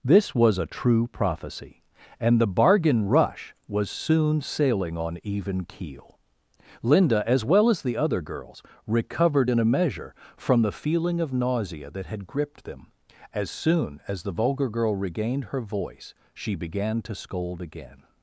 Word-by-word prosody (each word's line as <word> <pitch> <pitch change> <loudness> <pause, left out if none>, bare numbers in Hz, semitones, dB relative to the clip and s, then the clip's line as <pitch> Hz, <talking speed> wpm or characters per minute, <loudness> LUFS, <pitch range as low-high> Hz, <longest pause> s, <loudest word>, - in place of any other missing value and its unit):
This 190 +11 +6
was 115 -5 +5
a 95 - -1
true 115 -1 +2
prophecy, 120 - -5 0.4
and 115 0 +4
the 115 - +4
Bargain 145 - +4
Rush - - +2
was 105 -1 -2
soon 155 -1 +2
sailing 110 - 0
on 85 +1 -5
even 100 -2 -4
keel. 80 -6 -13 0.6
Linda, 130 - +4
as 125 -1 +2
well 205 - +6
as 220 -7 +1
the 125 -3 -1
other 150 -4 0
girls, 75 - -11 0.2
recovered 130 +4 +2
in 120 -1 +3
a 115 - +3
measure 140 +6 0 0.2
from 120 -3 +3
the 105 - +1
feeling 170 - -1
of 155 -5 -2
nausea 110 - -2
that 95 +4 -8
had 100 -4 -9
gripped 145 +1 -4
them. - - -14 0.4
As 100 -3 -3
soon 160 - 0
as 100 -4 -5
the 100 - -4
vulgar 130 +8 0
girl 115 -1 0
regained 110 +8 -3
her 135 +5 -4
voice 105 -3 -7 0.2
she 105 - -5
began 100 +7 -3
to 105 +2 -8
scold 90 -2 -6
again. 85 -3 -13
115 Hz, 160 wpm, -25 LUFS, 100-140 Hz, 0.6 s, This